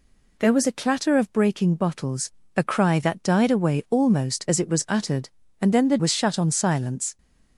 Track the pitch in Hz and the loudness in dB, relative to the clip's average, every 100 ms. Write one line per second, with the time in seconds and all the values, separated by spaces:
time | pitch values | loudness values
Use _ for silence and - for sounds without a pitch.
0 | _ _ _ _ 214 254 262 - 254 269 | _ _ _ _ 2 2 0 -2 -4 -2
1 | - 285 220 220 208 - 185 165 180 - | 0 0 0 0 0 2 0 0 -2 -4
2 | 135 131 - - - - 165 - 185 160 | -6 -6 -8 -14 -6 -4 -2 2 2 2
3 | 160 165 - 190 247 233 170 147 - 247 | 0 -2 0 2 4 2 2 -2 -2 0
4 | 269 165 131 - - 170 - 160 - 208 | 2 2 0 -4 -4 -2 0 -4 -2 -4
5 | 208 135 131 _ - _ 196 233 262 277 | -2 -6 -6 _ -20 _ 0 2 2 0
6 | 165 - 220 185 165 - 196 147 123 127 | 0 0 -2 0 -2 0 0 -2 -4 -6
7 | - - _ _ _ | -8 -12 _ _ _